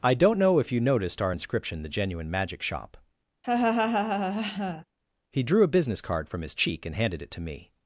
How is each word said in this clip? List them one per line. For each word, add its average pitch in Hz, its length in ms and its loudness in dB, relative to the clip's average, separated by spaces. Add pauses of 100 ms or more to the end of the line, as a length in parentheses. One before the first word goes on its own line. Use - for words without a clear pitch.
I 127 120 4
don't 190 240 6
know 190 180 6
if 127 140 2
you 123 80 2
noticed 117 420 2
our 92 100 2
inscription 85 520 -4
the 76 80 -8
Genuine 85 400 -4
Magic 92 320 -4
shop." - 340 -8 (2250)
He 135 100 0
drew 180 200 4
a 156 120 4
business 127 240 2
card 80 300 -4
from 87 140 -6
his 76 100 -8
cheek - 320 -2
and 80 100 -6
handed 90 300 -2
it - 80 -14
to 87 100 -8
me. 78 300 -10 (160)